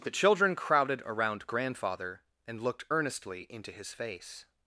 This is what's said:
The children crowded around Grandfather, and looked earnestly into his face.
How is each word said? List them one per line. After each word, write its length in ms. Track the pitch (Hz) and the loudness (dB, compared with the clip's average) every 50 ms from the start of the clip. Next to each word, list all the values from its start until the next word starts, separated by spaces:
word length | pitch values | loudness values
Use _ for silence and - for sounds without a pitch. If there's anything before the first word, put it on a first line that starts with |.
| - | -6
The 60 | 131 | -4
children 460 | - - - 196 208 175 202 190 175 | 0 6 6 6 8 8 6 2 2
crowded 480 | - - - 156 147 139 135 135 123 - | -2 2 4 4 6 6 4 0 -4 -4
around 400 | - 110 110 113 110 107 101 - | -4 0 2 2 2 0 -4 -6
Grandfather, 760 | - 117 117 131 131 123 - - 95 92 92 92 90 92 - _ _ _ _ _ | -2 -2 0 0 -2 -4 -2 -4 -4 -4 -4 -6 -10 -10 -12 _ _ _ _ _
and 120 | - 117 110 | -12 -10 -2
looked 260 | 113 123 123 - - _ | -2 -2 -2 -4 -4 _
earnestly 580 | 151 160 151 135 - - - 101 92 92 - _ | 0 0 0 -2 -4 -6 -8 -8 -10 -10 -10 _
into 220 | - 110 101 - | -14 -12 -12 -12
his 180 | 92 104 98 - | -12 -12 -12 -12
face. 560 | - - 120 113 95 87 - - - - - _ _ _ _ | -8 -8 -6 -6 -6 -10 -12 -16 -16 -16 -18 _ _ _ _